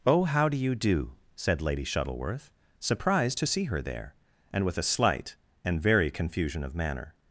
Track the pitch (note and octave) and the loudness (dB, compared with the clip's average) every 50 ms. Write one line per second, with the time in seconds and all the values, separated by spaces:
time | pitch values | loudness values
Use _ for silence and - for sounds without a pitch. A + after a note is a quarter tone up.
0 | _ B2+ D3 F3 F#3 E3 C#3+ D3 D3+ D3+ C#3+ C3+ C3 C3 B2+ A2 - G#2+ F#2 D2+ | _ 4 4 4 4 2 2 2 2 2 2 0 0 -2 -2 2 4 4 4 4
1 | C2 B1 - - _ _ _ - - G2+ F2 D2 D#2 D#2 C#2+ C#2+ C#2 - - - | 2 -4 -8 -18 _ _ _ -4 0 0 0 2 0 -2 0 -2 -2 -2 -2 -2
2 | C2+ C2 B1+ B1 B1+ D#2 A2+ C#3+ - - _ _ _ _ _ _ - - A#2+ - | -2 -2 -4 -4 -4 -6 -6 -6 -10 -16 _ _ _ _ _ _ -2 -2 -2 0
3 | - F#3 G3 F3+ B2 A#2+ C#3 - D3 - - F#3+ G3 C#3 F#2+ D2 B1+ C2 B1 A1+ | 0 0 2 2 0 0 -2 -2 -2 -2 -2 -2 -2 -2 -4 -4 -4 -6 -8 -8
4 | G#1+ - _ _ _ _ _ _ _ _ - G2 G2 F2+ E2+ E2+ F2+ - - - | -10 -14 _ _ _ _ _ _ _ _ -2 0 0 0 -2 -2 -2 -2 0 2
5 | B2 G#2 D2 - - - - _ _ _ _ _ - F2+ F2 D#2 D#2+ G#2+ A2 G#2 | 2 2 2 0 -6 -12 -16 _ _ _ _ _ -4 -2 -2 2 4 4 4 4
6 | E2+ C#2+ - - E2 E2 - F#2+ E2 D2 D2 D#2+ C#2+ C2+ C#2+ E2+ E2 D#2 C#2 B1+ | 4 2 0 -2 -4 -2 -2 -2 -2 -2 -2 -4 -6 -6 -4 -4 -4 -4 -4 -6
7 | B1+ D2+ _ _ _ _ | -10 -12 _ _ _ _